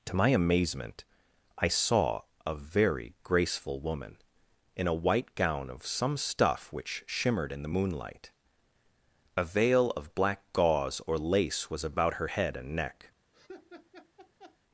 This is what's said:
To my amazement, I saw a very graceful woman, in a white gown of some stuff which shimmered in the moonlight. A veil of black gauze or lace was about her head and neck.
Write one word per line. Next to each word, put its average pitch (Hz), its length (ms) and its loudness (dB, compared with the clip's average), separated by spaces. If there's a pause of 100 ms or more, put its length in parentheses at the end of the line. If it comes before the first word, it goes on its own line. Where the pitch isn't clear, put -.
To - 100 -6
my 98 140 4
amazement, 87 760 2 (520)
I 87 100 0
saw 78 540 2 (240)
a 78 100 -2
very 73 580 0 (100)
graceful 87 560 0
woman, 69 380 -6 (580)
in 92 120 0
a 85 60 2
white 90 420 0
gown 73 340 0
of 64 160 -14
some 143 320 -2
stuff - 540 0
which - 340 -8
shimmered 90 460 -2
in 71 100 -8
the 78 140 -4
moonlight. 87 580 -2 (1040)
A 90 80 0
veil 117 460 4
of 76 240 -8
black 98 380 -2
gauze 76 540 2
or 80 120 0
lace 85 500 0
was 80 140 -6
about 82 320 0
her 80 140 -4
head 80 280 -2
and 67 200 -8
neck. - 340 -6 (1600)